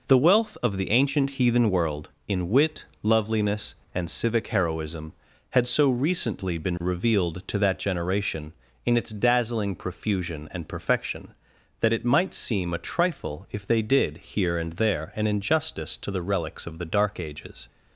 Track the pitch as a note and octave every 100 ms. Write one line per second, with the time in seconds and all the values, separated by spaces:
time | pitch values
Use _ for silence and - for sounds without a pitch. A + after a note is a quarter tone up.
0 | - C3 D3+ G#3+ A3 - A#2 G2 F#2+ A#2
1 | C3+ D3+ C3+ - B2 A#2+ A#2 F#2 E2 D2
2 | - _ - F#2+ F2 A#2+ D#3 - - _
3 | G#2+ A2 G#2+ A2 G#2 G#2 - - _ F#2
4 | F2 - A#2 A2+ - G#2+ E2+ D#2+ D#2 D#2+
5 | D#2 - _ _ _ B2+ B2 - C#3+ B2
6 | D3+ F3 A#2+ - F#2 E2+ F2 F2 F2 F2
7 | A2+ G#2+ F2 E2+ - G#2 G2 F#2 G2 F2+
8 | F2 G2+ G2 D#2+ D2+ - _ _ - A#2+
9 | A#2 G#2 A#2+ B2 A2+ A2+ G2+ F#2 F#2+ -
10 | A2 G2 F2 D#2 D#2 F2+ E2 E2+ - B2
11 | - E2 - - _ _ _ _ A2+ A2+
12 | B2 C#3+ F#3+ - - G#2 F2 E2+ - -
13 | F3+ - D#2 D2+ - G#2 - A2+ G#2+ C3+
14 | E2+ D#2 - - F2 E2+ E2 E2+ A2 E2
15 | D#2+ - G#2+ G#2 - D#3+ - - D#2 -
16 | - F#2+ F2 G2 D#2 - - E2 E2 G2+
17 | G#2 - D#2+ D2 - - - _ _